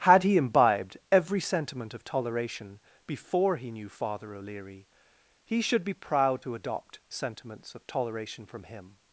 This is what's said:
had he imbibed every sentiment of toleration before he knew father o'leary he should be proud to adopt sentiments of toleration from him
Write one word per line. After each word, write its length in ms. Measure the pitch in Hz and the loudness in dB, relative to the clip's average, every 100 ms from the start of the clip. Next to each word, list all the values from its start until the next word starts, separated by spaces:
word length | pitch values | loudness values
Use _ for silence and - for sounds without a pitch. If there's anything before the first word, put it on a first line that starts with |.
had 220 | 185 185 | 10 8
he 120 | 185 | 8
imbibed 600 | 190 131 123 120 101 95 - _ | 4 6 6 6 6 -2 -12 _
every 280 | 190 165 196 | 4 4 -4
sentiment 540 | - 170 143 131 110 | -2 -4 -4 -8 -10
of 100 | 120 | -12
toleration 760 | - 135 120 117 120 - 104 101 _ _ | -4 -4 -2 -4 -4 -8 -14 -18 _ _
before 520 | - 139 - 180 196 156 | -10 -10 -2 0 2 0
he 120 | 123 | -6
knew 180 | 110 104 | -10 -12
father 460 | - 113 104 107 | -6 -6 -6 -10
o'leary 540 | 101 101 101 98 98 _ _ _ _ _ _ | -12 -10 -12 -14 -18 _ _ _ _ _ _
he 160 | _ 233 | _ -2
should 220 | 220 226 | 0 -2
be 100 | 180 | -2
proud 480 | 185 - 143 135 131 | -8 -2 2 2 0
to 160 | 135 | -6
adopt 460 | 117 127 110 _ - _ | -8 -6 -8 _ -20 _
sentiments 680 | - 131 110 117 110 - | -8 -8 -8 -16 -16 -16
of 100 | - | -18
toleration 600 | - 143 120 110 110 - 104 | -8 -6 -4 -6 -10 -12 -14
from 160 | 110 | -16
him 320 | - 113 92 98 _ | -14 -16 -18 _ _